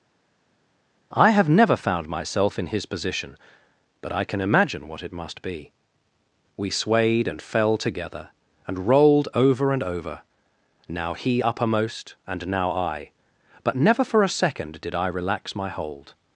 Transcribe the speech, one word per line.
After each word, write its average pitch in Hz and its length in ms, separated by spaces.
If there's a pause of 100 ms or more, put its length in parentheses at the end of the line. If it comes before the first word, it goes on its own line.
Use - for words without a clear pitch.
(1120)
I 180 180
have 196 180
never 165 260
found 85 320
myself 98 500
in 90 100
his 101 180
position, 85 520 (640)
but 85 120
I 95 120
can 98 160
imagine 101 460
what 80 160
it 87 100
must 85 300
be. 82 300 (840)
We 98 140
swayed 113 560
and 78 160
fell 110 360
together, 85 500 (400)
and 92 180
rolled 147 480
over 135 380
and 131 100
over 85 380 (680)
now 85 260
he 123 260
uppermost, 113 760 (120)
and 87 200
now 92 240
I; 80 400 (520)
but 123 140
never 208 300
for 214 180
a 190 60
second 80 500
did - 160
I 87 120
relax 90 460
my 95 140
hold. 76 480 (200)